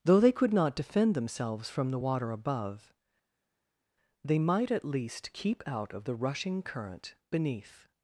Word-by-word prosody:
Though 180 +4 +9
they 245 +3 +9
could 255 -3 +2
not 160 -10 +4
defend 210 +8 +3
themselves 115 - -4
from 135 -2 -1
the 130 -1 -2
water 130 -2 -1
above, 105 -4 -5 1.3
they 155 +2 +3
might 180 +10 +3
at 225 -9 0
least 135 -5 -5
keep 215 +4 -3
out 110 -7 -5
of 105 - -10
the 125 - -3
rushing 140 - -2
current 100 - -9 0.2
beneath. 145 -11 -3
135 Hz, 155 wpm, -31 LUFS, 115-185 Hz, 1.3 s, Though